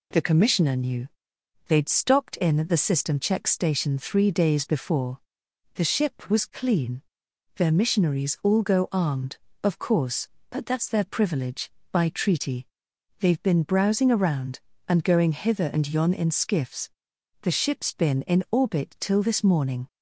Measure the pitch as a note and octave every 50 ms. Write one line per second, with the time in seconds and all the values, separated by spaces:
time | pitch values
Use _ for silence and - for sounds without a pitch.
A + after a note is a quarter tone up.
0 | _ _ - F3 - - D#3 D#3+ G3+ B3+ - - E3 C#3 C3 B2+ B2+ B2+ B2 A#2+
1 | B2 - _ _ _ _ _ _ _ _ _ _ _ - D#3+ D3+ D3 - - -
2 | - - C4 C#4+ - - - - F#3+ E3 D3 D3+ D#3 E3+ F3 D#3 - - F#3 -
3 | - - D3 C#3+ - - G3 - - - - - F3+ D#3+ D3 - - C#3+ C#3 C3+
4 | - - - G3+ G3+ G#3 E3+ - E3+ D#3+ D3+ D3 - - D#3+ C3+ - - E3+ C#3
5 | B2+ B2 C3 - _ _ _ _ _ _ _ _ _ _ _ - E3+ - - -
6 | D4+ C#4 _ - - - G3+ A3 - _ - - B3+ B3+ A#3 D#3+ B2+ A#2 B2 C3
7 | _ _ _ _ _ _ _ _ _ _ _ - F3 D#3+ D#3 E3+ A#3 - - G#3+
8 | F3 D3+ C#3 C#3 C#3 C#3+ - _ - G3+ G#3 A3+ G3+ - F#3+ F#3 F#3 - - F#3+
9 | F3 D3+ C#3 C3 C3 C3+ - _ - - - _ - G#3 - _ - - A#3 E3+
10 | C3+ B2 - - - _ - - - _ - C4+ - - B3+ A#3+ - - - G#3+
11 | G3 _ - - G#3+ F3+ E3+ C3+ B2+ B2+ B2+ - - - _ - - _ - E3+
12 | E3+ E3 - - - G#3 F3+ D3 - C#3+ B2+ B2 - _ _ _ _ _ _ _
13 | _ _ _ _ - F3+ E3+ - - G3 F3 E3+ D#3 - F#3 F#3+ G3 G#3 G#3+ -
14 | C4 B3+ A#3+ G3+ G3 E3 D3 C3+ C3 C3 B2 - _ _ - _ _ - F3+ E3+
15 | - - F3 E3+ E3+ E3 D3+ - - A3+ A3 F#3+ F3+ C#3+ - D3+ D3 C#3+ D#3 D#3
16 | D#3+ F3 F#3 - E3+ E3 - - - - G#3+ E3 C3 - - - - - _ _
17 | _ _ _ _ _ _ _ _ - F3+ D#3 - - - C#4+ _ - - - -
18 | F3 D3+ C3+ C3+ - - F3 F3+ F#3+ _ - B3+ C4+ - - D3 D3+ _ - _
19 | - - G3 G3+ G3 A3+ A3 - - G3 F3+ D#3+ C#3 C3 B2+ B2 B2+ _ _ _